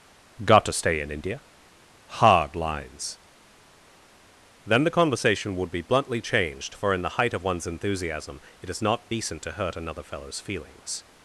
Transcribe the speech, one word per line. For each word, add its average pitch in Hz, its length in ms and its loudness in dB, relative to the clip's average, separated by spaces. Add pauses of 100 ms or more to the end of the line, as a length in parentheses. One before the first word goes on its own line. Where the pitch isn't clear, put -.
(440)
"Got 104 220 8
to - 60 -2
stay 80 280 0
in 73 100 -6
India? 76 320 -8 (800)
Hard 90 320 8
lines!" 78 640 -6 (1500)
Then 113 200 4
the 165 80 2
conversation 117 640 2
would 90 160 -2
be 87 100 -4
bluntly 127 400 0
changed, 78 540 -4
for 101 180 0
in 92 80 0
the 87 160 -4
height 120 160 0
of 95 80 -6
one's 90 240 -2
enthusiasm 85 760 -6 (200)
it 92 100 -12
is 87 100 -8
not 110 300 -2
decent 107 360 -6
to 78 100 -8
hurt 87 240 -4
another 82 260 -8
fellow's 71 380 -12
feelings. - 640 -10 (200)